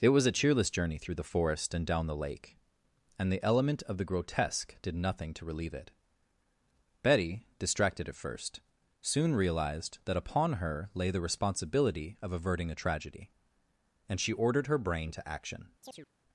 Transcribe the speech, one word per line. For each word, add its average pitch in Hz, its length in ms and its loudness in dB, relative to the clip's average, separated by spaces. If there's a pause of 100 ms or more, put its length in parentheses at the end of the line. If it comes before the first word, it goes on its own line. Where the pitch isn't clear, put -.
It 113 80 8
was 139 160 8
a 123 60 6
cheerless 135 400 4
journey 82 260 0
through - 180 -6
the 80 160 -6
forest 80 440 2
and 85 100 0
down 82 220 0
the 78 80 -2
lake, 73 420 -6 (640)
and 95 120 2
the 92 120 0
element 131 400 2
of 95 160 -4
the 98 60 0
grotesque - 760 -2
did 85 140 -4
nothing 87 400 -2
to - 100 -12
relieve 80 300 -4
it. - 160 -10 (1120)
Betty, 107 420 4 (140)
distracted 92 500 0
at - 60 -10
first, - 460 -10 (380)
soon 156 360 2
realized 80 720 0
that 90 120 0
upon 156 360 0
her 87 420 -4
lay 92 160 0
the 92 100 0
responsibility 92 1000 -2
of 90 100 -6
averting 85 400 -2
a 76 40 -6
tragedy, 78 560 -4 (760)
and 95 140 -2
she 113 100 0
ordered 123 360 2
her 147 100 0
brain 82 340 -2
to - 160 -12
action. - 420 -10 (640)